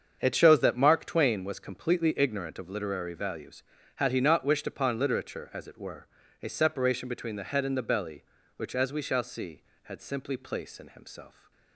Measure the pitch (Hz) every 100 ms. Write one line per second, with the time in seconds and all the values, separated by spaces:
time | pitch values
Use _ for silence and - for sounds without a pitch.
0 | _ _ 127 - 170 147 123 120 143 160
1 | - 170 135 104 92 98 - 92 - 170
2 | 165 143 139 107 85 80 87 98 101 95
3 | 87 85 101 82 71 - _ _ _ -
4 | 135 127 135 165 139 147 - - 131 113
5 | 135 110 - 80 78 95 80 - 95 80
6 | - _ _ _ 110 - 156 135 127 123
7 | 131 123 117 104 98 143 135 131 113 113
8 | 87 73 _ _ _ - 117 127 131 147
9 | 135 131 117 - 92 76 _ _ - 98
10 | - 139 131 131 - 98 80 - 76 -
11 | - - - _ _ _ _